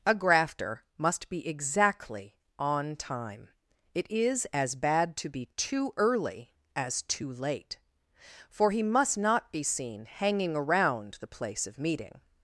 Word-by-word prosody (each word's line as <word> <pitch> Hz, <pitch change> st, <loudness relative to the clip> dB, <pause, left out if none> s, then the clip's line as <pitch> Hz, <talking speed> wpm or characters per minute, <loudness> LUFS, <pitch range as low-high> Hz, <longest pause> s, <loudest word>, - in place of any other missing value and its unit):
A 220 Hz, +2 st, +6 dB
grafter 165 Hz, -, +3 dB
must 165 Hz, +3 st, 0 dB
be 165 Hz, -5 st, -6 dB
exactly 145 Hz, -, +1 dB, 0.2 s
on 145 Hz, +1 st, -1 dB
time. 120 Hz, -5 st, -8 dB, 0.4 s
It 175 Hz, +2 st, -3 dB
is 235 Hz, +4 st, +1 dB
as 135 Hz, -2 st, 0 dB
bad 155 Hz, +5 st, +2 dB
to 165 Hz, -, -4 dB
be 130 Hz, -4 st, -9 dB
too 270 Hz, -1 st, -1 dB
early 210 Hz, -, 0 dB, 0.2 s
as -, -, -1 dB
too 145 Hz, -, -3 dB
late, 135 Hz, +2 st, -5 dB, 0.7 s
for 210 Hz, -1 st, +3 dB
he 225 Hz, +1 st, 0 dB
must 250 Hz, +3 st, +4 dB
not 220 Hz, +3 st, +2 dB
be 155 Hz, -, -4 dB
seen 115 Hz, -7 st, -2 dB
hanging 195 Hz, -, 0 dB
around 145 Hz, -, +2 dB
the -, -, -12 dB
place -, -, -4 dB
of 100 Hz, -, -16 dB
meeting. 155 Hz, +2 st, -4 dB
160 Hz, 145 wpm, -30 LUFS, 135-205 Hz, 0.7 s, A